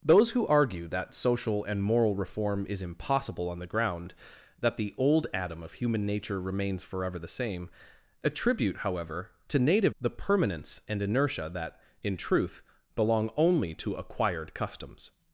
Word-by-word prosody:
Those 200 +9 +8
who 240 -1 +1
argue 130 - +4
that 90 +2 -4
social 120 -4 +2
and 100 -1 -2
moral 110 0 +4
reform 100 +1 -2
is 100 -1 -5
impossible 90 +1 -1
on 85 0 -7
the 90 - -8
ground 90 -4 -1 0.4
that - - +2
the 105 -2 -4
Old 150 +4 +4
Adam 90 -3 -4
of 80 - -12
human 115 -4 -1
nature 105 -1 -2
remains 95 0 -2
forever 95 -1 -4
the 85 - -10
same, 95 -8 -3 0.5
attribute - - +2
however 90 0 -4 0.2
to 145 - +3
native 180 - +5
the - - +1
permanence 105 - 0
and 105 -1 -2
inertia 110 - +1
that 85 -2 -7 0.2
in 100 -2 -1
truth - - 0 0.3
belong 110 0 +3
only 160 - +4
to - - -2
acquired 80 -3 -2
customs. - - -6
100 Hz, 155 wpm, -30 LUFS, 90-120 Hz, 0.5 s, Those